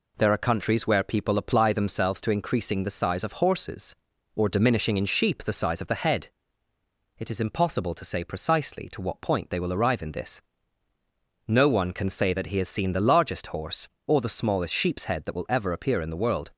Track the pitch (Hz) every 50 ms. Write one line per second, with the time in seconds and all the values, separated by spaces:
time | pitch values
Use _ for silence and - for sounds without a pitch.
0 | _ _ _ - 110 104 104 101 - 123 117 104 - - 110 113 - - 107 98
1 | 95 - - 107 - - 104 104 - - - 117 110 110 107 104 101 98 - -
2 | 95 92 95 - - 113 104 101 - - - 120 - - 104 95 95 101 - -
3 | - 90 90 92 104 113 - - 175 185 190 - - - - - - - - _
4 | _ _ _ _ _ _ _ - 107 98 - 98 107 123 120 104 - - 104 98
5 | 101 101 - - 226 214 156 - - - - - - 82 85 - - - 113 -
6 | - 165 135 92 - - _ _ _ _ _ _ _ _ _ _ _ _ _ _
7 | _ _ _ _ 110 - 113 - 113 107 - - 170 170 - - 85 87 82 -
8 | - - - 90 90 - - 95 - - 160 160 143 - - - - - - -
9 | 92 92 - _ - - 156 104 - _ - 90 90 87 92 95 113 127 127 101
10 | 82 78 71 60 57 - - - _ _ _ _ _ _ _ _ _ _ _ _
11 | _ _ _ _ _ _ _ _ _ - 107 123 139 147 123 101 90 90 - -
12 | 101 95 - - 107 95 90 95 87 80 95 98 92 - - - 95 92 87 92
13 | 104 117 147 170 160 - 92 - - - - 80 78 78 - - - - _ _
14 | _ - 151 139 107 117 - - - 107 98 92 87 85 - - - 180 - -
15 | - - 92 80 - - - 87 - - 123 131 98 92 87 - - 135 123 92
16 | 80 80 80 85 104 120 101 78 73 - _